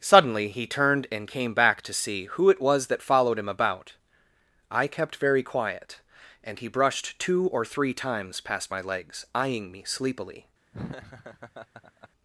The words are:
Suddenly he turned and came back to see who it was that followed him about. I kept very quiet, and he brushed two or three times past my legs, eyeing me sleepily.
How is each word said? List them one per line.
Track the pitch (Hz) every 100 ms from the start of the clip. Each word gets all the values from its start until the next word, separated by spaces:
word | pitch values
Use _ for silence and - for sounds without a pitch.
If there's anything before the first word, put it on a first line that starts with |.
Suddenly | - 196 139 110 104
he | 120
turned | 113 143 139 139 127
and | 107 104
came | 127 123
back | 110 117 104
to | -
see | 98 - 101
who | 92 - 190
it | 190
was | 135 143 127
that | 123
followed | - 135 123 110
him | 101
about. | 98 113 92 - - _ _ _ _ _ _ _
I | 113 139
kept | - 156 -
very | 143 135
quiet, | 123 131 107 92 - - _ - - -
and | 110 101
he | 117
brushed | 131 135 - - -
two | - 180 185
or | 123
three | 113 - 139
times | 120 131 110 95 -
past | - 98 -
my | 95
legs, | 92 92 82 - -
eyeing | 117 135 120 95
me | 92
sleepily. | - - 131 127 92 - _ _ _ - 117 131 - 127 120 113 117 - 110 113 - _ - _